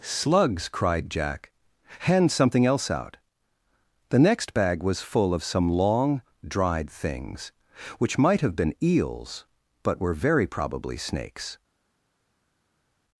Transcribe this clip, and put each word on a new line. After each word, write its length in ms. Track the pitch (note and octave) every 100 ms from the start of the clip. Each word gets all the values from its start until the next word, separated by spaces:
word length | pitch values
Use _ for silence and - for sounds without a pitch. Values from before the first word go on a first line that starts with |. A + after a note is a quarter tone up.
"Slugs," 640 | - - C#3+ F#3 E3 F2+ -
cried 440 | - F#2 E2+ C#2
Jack. 400 | E2 D2 C#2 - _ _ _ _ -
"Hand 320 | - F#3 F3
something 340 | - B2+ B2
else 240 | B2 C#3 -
out." 280 | D2 A1 - _ _ _ _ _ _ _ _ _
The 120 | B2
next 340 | E3+ A#3 -
bag 280 | A#2 F#2 F2
was 200 | F#2 F#2
full 320 | - A#2+ F#2+
of 100 | F2
some 260 | - F#2 F2
long, 520 | F2 G2 A2+ C#3 C#3 _ _
dried 480 | - G2+ F#2 E2 D2+
things, 640 | - E2 B1+ A1+ G1+ - _ _ - - -
which 200 | A#2 -
might 220 | D3+ G3+
have 160 | C3 E2+
been 200 | D#2+ -
eels, 600 | E3 E3+ C#2 A#1+ A#1 - _ _ _ _
but 160 | G#2+ -
were 140 | F2
very 340 | D#2 C#3 D#3+ F#2
probably 480 | - C#2+ C2 C2 B1
snakes. 640 | - C#2+ A1 - - - _ _ _ _ _ _ _ _ _ _ _ _ _ _ _